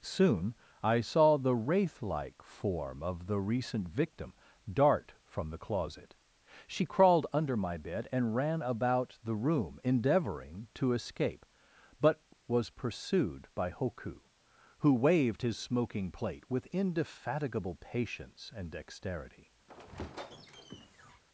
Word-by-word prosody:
Soon, 120 - +3 0.3
I 115 +3 +4
saw 155 +6 +7
the 130 -2 +2
wraith 160 - +1
like - - -5
form 70 +3 -5
of 90 0 -5
the 105 -1 0
recent 110 -2 -2
victim - - -3 0.4
dart - - +4
from 80 - -6
the 80 - -9
closet. - - -5 0.5
She 190 - -1
crawled 180 -2 +7
under 145 -4 +1
my 90 -4 -2
bed 75 - -7
and 125 -3 0
ran 155 +7 0
about 125 0 0
the 115 -1 -2
room, 140 +8 0
endeavoring 125 - +1
to 130 -2 +1
escape, 120 -3 -3 0.5
but 155 +1 +4 0.2
was 120 -1 +1
pursued 115 - -2
by - - -2
Hoku, - - -6 0.6
who 145 -2 +6
waved 130 - +4
his 120 -5 -1
smoking 115 -7 -2
plate 85 - -7
with 130 0 -2
indefatigable 150 - -3
patience 120 -2 -7
and 85 -5 -9
dexterity. - - -10
125 Hz, 120 wpm, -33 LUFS, 105-150 Hz, 0.6 s, saw